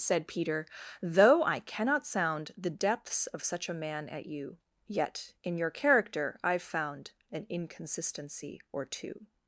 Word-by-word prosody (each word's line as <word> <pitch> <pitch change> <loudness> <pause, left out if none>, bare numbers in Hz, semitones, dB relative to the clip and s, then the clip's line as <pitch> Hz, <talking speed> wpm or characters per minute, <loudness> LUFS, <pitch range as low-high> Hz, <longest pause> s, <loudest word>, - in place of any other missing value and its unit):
Said 165 -4 +2
Peter 155 -2 -2 0.4
'Though 200 - +8
I - - +1
cannot 270 +7 0
sound 160 -5 0
The 185 -2 -3
depths 215 - +1
of - - -10
such 175 0 -1
a - - -3
man 155 -2 -6
at - - -9
you, 150 -1 -9 0.3
Yet 210 - -4
in 175 -2 -3
your 165 -1 0
character 210 - +3
I've 180 0 +1
found 150 -4 -5 0.2
An 155 - -7
inconsistency 160 -3 -3
or 140 -1 -5
two. 210 +8 -10
170 Hz, 150 wpm, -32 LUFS, 155-205 Hz, 0.4 s, Though